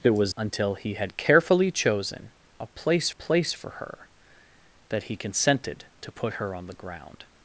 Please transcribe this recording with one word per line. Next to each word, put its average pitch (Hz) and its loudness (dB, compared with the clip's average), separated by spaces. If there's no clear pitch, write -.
It 117 8
was 101 4
until 104 -2
he 104 -6
had 98 -4
carefully 180 4
chosen 104 -2
a 117 -8
place - 0
place - 0
for - -12
her - -12
that 107 -2
he 110 -6
consented 110 0
to - -12
put - -4
her 98 -4
on 90 -10
the 92 -12
ground. 85 -14